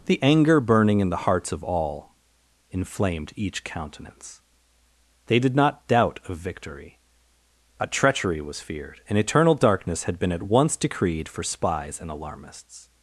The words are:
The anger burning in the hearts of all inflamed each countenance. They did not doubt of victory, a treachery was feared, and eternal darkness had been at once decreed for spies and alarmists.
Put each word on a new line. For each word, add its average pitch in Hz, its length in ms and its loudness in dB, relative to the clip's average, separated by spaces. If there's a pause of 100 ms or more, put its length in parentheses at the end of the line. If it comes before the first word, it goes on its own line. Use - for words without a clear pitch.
The 143 160 0
anger 151 400 6
burning 107 400 4
in 95 80 0
the 85 80 -2
hearts 92 340 0
of 80 120 -8
all 78 520 -6 (560)
inflamed 90 640 -4
each 101 280 -8
countenance. - 800 -14 (840)
They 117 120 4
did 127 160 2
not 143 320 0
doubt 117 400 2
of 90 100 -8
victory, 80 640 -14 (800)
a 110 60 -4
treachery 95 540 0
was 73 180 -12
feared, 73 480 -14
and 104 100 0
eternal 151 380 4
darkness 95 480 2
had 87 160 -4
been 90 140 0
at 87 100 -6
once 123 320 2
decreed 82 540 -4
for - 140 -10
spies 76 580 -6
and 82 100 -12
alarmists. - 760 -16 (140)